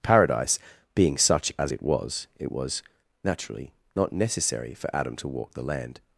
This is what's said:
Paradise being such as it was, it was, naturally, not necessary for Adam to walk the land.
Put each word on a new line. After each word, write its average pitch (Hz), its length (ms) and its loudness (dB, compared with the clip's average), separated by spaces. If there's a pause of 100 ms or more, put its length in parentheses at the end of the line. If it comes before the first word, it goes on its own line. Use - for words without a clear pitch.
Paradise 76 560 4 (360)
being 80 220 4
such - 400 2
as 71 140 -2
it - 140 -6
was, - 440 -2 (120)
it 73 120 -6
was, 65 320 -6 (400)
naturally, 67 500 -4 (220)
not 95 180 0
necessary 80 600 -2
for - 220 -6
Adam 64 220 -2
to - 100 -10
walk 64 260 -6
the 62 100 -8
land. 64 380 -6 (160)